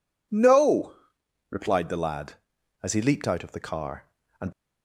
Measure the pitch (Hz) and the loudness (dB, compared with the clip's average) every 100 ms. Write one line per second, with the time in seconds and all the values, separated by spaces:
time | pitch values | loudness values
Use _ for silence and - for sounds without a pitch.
0 | _ _ _ 208 247 269 294 117 - - | _ _ _ 4 6 6 6 2 -2 -16
1 | _ _ _ _ _ 98 - 92 85 87 | _ _ _ _ _ -8 0 0 0 -4
2 | 80 73 76 - _ _ _ _ 98 107 | -4 -6 -12 -18 _ _ _ _ -4 -2
3 | 120 147 113 87 - 85 - 80 71 71 | 0 -2 -2 -4 -6 -14 -10 -8 -8 -12
4 | _ _ _ _ 92 - _ _ | _ _ _ _ -12 -12 _ _